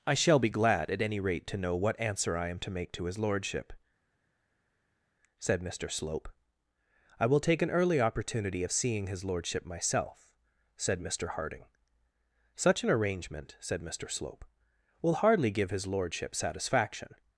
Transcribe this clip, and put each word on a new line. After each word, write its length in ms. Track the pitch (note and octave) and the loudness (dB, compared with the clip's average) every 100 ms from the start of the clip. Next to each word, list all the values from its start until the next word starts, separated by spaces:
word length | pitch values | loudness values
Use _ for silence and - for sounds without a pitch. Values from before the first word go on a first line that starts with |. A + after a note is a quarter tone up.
| - | 2
'I 60 | |
shall 240 | C#3 - D3 | 4 6 6
be 100 | A2+ | 6
glad 420 | G#2+ A2+ F#2+ D#2 | 4 4 4 2
at 120 | G2 | 0
any 180 | A2 G#2+ | 0 0
rate 260 | F#2+ E2+ - | 0 0 -2
to 100 | G2 | -4
know 180 | F2+ F2+ | 0 2
what 240 | G#2 - | 0 0
answer 360 | A2+ G2 - E2+ | -4 -2 -2 -2
I 120 | F2 | -2
am 100 | F2+ | -4
to 100 | - | -6
make 220 | F2+ E2+ | -6 -6
to 120 | - | -6
his 140 | F2 F#2+ | -6 -2
lordship,' 560 | G#2+ G2+ F#2+ C#2 - - _ _ _ _ _ _ _ _ _ _ _ _ _ _ _ _ | -2 -2 -2 -6 -8 -18 _ _ _ _ _ _ _ _ _ _ _ _ _ _ _ _
said 240 | - F#2+ | 0 0
Mister 260 | F2 - D#2+ | -2 -8 -8
Slope. 400 | - D#2 D#2 - - _ _ _ _ _ _ _ - | -6 -4 -6 -8 -18 _ _ _ _ _ _ _ -2
'I 100 | A#2 | 2
will 120 | D3 | 4
take 220 | E3 D#3+ | 4 2
an 80 | F3 | 2
early 300 | E3+ F3+ D3 | 2 2 4
opportunity 600 | A2+ A#2 - A#2 G2 F2+ | 2 0 -4 -2 -2 -2
of 100 | F2 | -2
seeing 360 | - B2+ G#2+ F#2+ | 0 0 -2 -4
his 160 | F#2+ | -4
lordship 400 | F#2+ F2 - - | -2 -2 -2 -6
myself,' 720 | - E2+ - B2+ D2+ - - _ _ _ _ - | -6 -6 0 0 -2 -10 -20 _ _ _ _ -6
said 240 | - F2+ | -2 -2
Mister 280 | E2+ - E2+ | -4 -6 -4
Harding. 380 | - D2+ C#2 - _ _ _ _ _ _ _ _ - | -4 -8 -10 -18 _ _ _ _ _ _ _ _ 0
'Such 280 | F3 F#3+ | 2 4
an 60 | A#3 | 2
arrangement,' 640 | B2 G2+ F#2+ - D2+ C#2 - | 4 2 -2 -8 -10 -12 -16
said 220 | - F2+ | -6 -4
Mister 260 | E2 - - | -4 -10 -8
Slope, 360 | - C2+ - - _ _ _ _ _ | -8 -8 -10 -20 _ _ _ _ _
'will 140 | E3 D#3+ | 0 4
hardly 340 | G#3+ A3 A#2 | 4 6 4
give 200 | G2+ F#2 | 2 0
his 160 | G2+ F#2+ | -2 -2
lordship 500 | F#2+ F2+ - - - | -2 -2 -4 -6 -4
satisfaction. 760 | E2+ - - C3 G#2 - - - _ | -4 -4 0 2 2 -4 -14 -18 _